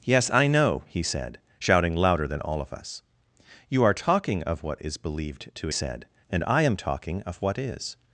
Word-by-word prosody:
"Yes, 125 0 +4
I 140 - +6
know," 150 0 +4
he 85 - -4
said, 65 -7 -3 0.2
shouting 90 -3 +4
louder 85 -3 +3
than 75 +1 -6
all 75 0 -3
of 70 - -11
us; - - -11 0.7
"you 130 -2 +3
are 105 -2 +7
talking 140 - +1
of 85 0 -4
what - - -6
is 75 0 -6
believed 75 -3 -8
to - - -6
said, 60 -1 -3 0.2
and - - -1
I - - +4
am - - +3
talking 80 +7 -5
of 90 0 -10
what 100 +3 -1
is. 130 0 -6
90 Hz, 200 wpm, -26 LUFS, 75-115 Hz, 0.7 s, are